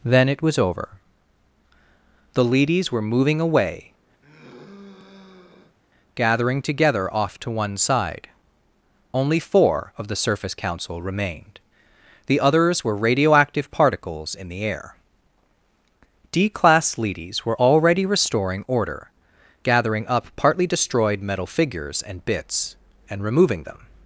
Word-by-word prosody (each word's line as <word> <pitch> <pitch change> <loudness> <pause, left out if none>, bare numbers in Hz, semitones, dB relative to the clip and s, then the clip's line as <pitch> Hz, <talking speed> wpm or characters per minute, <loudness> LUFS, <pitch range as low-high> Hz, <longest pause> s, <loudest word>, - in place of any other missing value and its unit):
Then 130 +2 +5
it 140 +3 -2
was 160 -2 +1
over. 90 -2 -2 1.4
The 125 - +3
leadys 145 +9 +2
were 115 -3 -2
moving 135 +8 +1
away, 165 -1 -1 2.2
gathering 120 +3 +1
together 145 -10 +1
off 105 -3 -3
to 120 - -7
one 105 -3 -4
side. - - -1 0.8
Only 140 +6 +1
four 190 +4 +2
of 110 - -9
the 105 - -6
Surface 100 -3 -2
Council 85 0 -7
remained. 95 -3 -7 0.7
The 140 +2 +2
others 165 +5 +3
were 110 -3 -2
radioactive 145 +5 +4
particles 80 -2 0
in 95 -2 -12
the 95 +5 -7
air. 105 -3 -6 1.4
D 190 +6 +2
class 160 -5 +4
leadys 95 -3 -5
were 115 -1 -2
already 165 +9 +4
restoring 105 - 0
order, 120 -6 -4 0.5
gathering 115 -3 +1
up 120 -1 -1
partly 170 +6 +2
destroyed 110 - 0
metal 100 -2 -5
figures 85 - -3
and 95 -4 -14
bits - - -3 0.3
and 100 0 -8
removing 110 - +2
them. - - -18
120 Hz, 120 wpm, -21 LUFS, 100-150 Hz, 2.2 s, Then